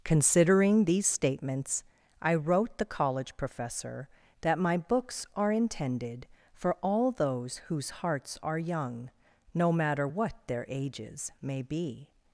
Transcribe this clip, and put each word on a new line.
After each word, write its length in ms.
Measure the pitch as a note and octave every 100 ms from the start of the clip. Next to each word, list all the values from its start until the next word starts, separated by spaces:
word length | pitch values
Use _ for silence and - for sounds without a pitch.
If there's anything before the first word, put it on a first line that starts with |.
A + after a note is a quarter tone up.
Considering 800 | - D#3+ C#3 F3 E3 F#3+ G3 G#3+
these 200 | F3 F#3
statements, 760 | - - C#3 C#3 C3+ C3+ - - - _ _ _
I 140 | D#3+
wrote 420 | E3 D3 F3+ A#3+ -
the 80 |
college 520 | G#3 - C#3 C3 C3 -
professor 720 | C3+ - A#2 - A#2+ A#2+ C#3 - _ _
that 160 | E3 D#3+
my 180 | F3+
books 500 | F3 E3 B3+ B3+ - -
are 160 | - G#3
intended 760 | A3 A#3 - C#3 B2 A#2+ A#2+ - - _
for 220 | - F3+ -
all 300 | F#3+ G#3 B3+
those 460 | A#3+ C#3+ B2+ B2 - -
whose 340 | D#3+ C3+ -
hearts 360 | F3 C#3+ - -
are 180 | - D#3+
young, 520 | E3+ E3+ B2+ A#2+ B2 _ _ _ _
no 180 | E3 E3+
matter 360 | E3 D3+ C#3+ C#3+
what 300 | E3+ A3+ - -
their 180 | A#2+ -
ages 640 | C3+ C#3 B2 A2 C#3+ - -
may 200 | C3+ C3+
be. 480 | B2+ D#3 E3+ A2+ C#3+ _ _